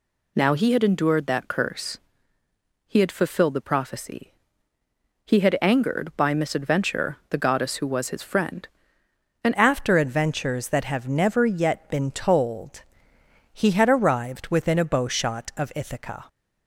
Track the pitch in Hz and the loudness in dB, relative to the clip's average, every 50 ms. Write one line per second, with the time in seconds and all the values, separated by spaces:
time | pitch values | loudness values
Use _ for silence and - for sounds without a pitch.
0 | _ _ _ _ _ _ _ 151 139 139 143 147 214 240 240 247 220 208 190 - | _ _ _ _ _ _ _ 2 2 2 2 2 2 2 2 2 2 2 2 2
1 | 156 160 156 156 143 135 127 127 - _ - - 127 - - - - - - - | 2 2 2 0 0 -2 -2 -4 -4 _ -4 -2 -2 -4 -4 -10 -10 -10 -12 -12
2 | _ _ _ _ _ _ _ _ _ _ _ _ _ _ _ _ _ _ - 214 | _ _ _ _ _ _ _ _ _ _ _ _ _ _ _ _ _ _ 2 2
3 | 196 180 - - 180 - - - 175 151 135 135 _ - 151 135 131 - - - | 2 2 0 -2 -2 -2 2 2 2 2 2 -4 _ -2 -2 -2 -2 -6 -12 -12
4 | - - - - - _ _ _ _ _ _ _ _ _ _ _ _ _ _ _ | -12 -14 -14 -16 -16 _ _ _ _ _ _ _ _ _ _ _ _ _ _ _
5 | _ _ _ _ _ - 220 208 180 196 180 - - 185 233 269 233 151 - - | _ _ _ _ _ 2 2 4 4 4 2 4 2 2 4 4 2 0 -4 -6
6 | - 165 _ - 147 143 147 151 151 - - 147 139 - 151 185 196 - - - | -8 -8 _ 0 0 2 2 0 -2 -2 -4 -4 0 2 0 2 2 -2 -2 -2
7 | - - 151 _ _ _ - 143 - 131 131 131 131 131 - - 147 135 135 127 | -4 -4 -6 _ _ _ -4 -2 0 0 0 0 -2 -4 -4 -6 -4 -2 -2 -4
8 | 127 - - - - - - 202 170 - - 180 - - _ _ _ _ _ _ | -4 -4 -8 -10 -12 -2 -2 -2 -2 -2 -8 -12 -16 -18 _ _ _ _ _ _
9 | _ _ _ _ _ _ _ _ - 233 - - 214 254 277 - - - 190 165 | _ _ _ _ _ _ _ _ -2 -2 4 4 4 4 4 2 0 2 2 4
10 | 151 131 123 151 156 160 143 - - 135 127 123 120 - - 143 - - 143 127 | 2 2 0 0 0 0 -2 -4 -4 -4 -4 -4 -4 -2 -2 -2 -2 -2 -6 -6
11 | 117 131 139 151 175 214 - 240 240 233 196 170 165 160 - - _ _ - 143 | -4 -4 0 0 0 2 2 2 0 2 0 0 0 0 0 -2 _ _ -4 -4
12 | 139 135 - - - 196 185 156 123 117 113 104 - 147 - - - _ _ _ | -4 -4 -6 -4 2 4 4 4 4 0 -4 -10 -12 -16 -20 -20 -20 _ _ _
13 | _ _ _ _ _ _ _ _ _ _ _ - - 214 170 196 226 233 269 262 | _ _ _ _ _ _ _ _ _ _ _ 2 2 2 4 4 4 4 4 4
14 | 214 160 131 120 120 123 131 - - - 170 165 - 170 160 170 170 156 - 131 | 4 2 2 0 -4 -8 -12 -14 -6 0 0 0 2 2 2 2 2 2 0 0
15 | 123 123 - - - 120 113 117 - - _ - 147 - - 151 131 - - - | 0 -2 -4 -2 -2 -4 -4 -6 -12 -12 _ -6 -6 -6 -6 -10 -8 -8 -10 -12
16 | - - - - - - _ _ _ _ _ _ _ | -10 -12 -12 -12 -14 -20 _ _ _ _ _ _ _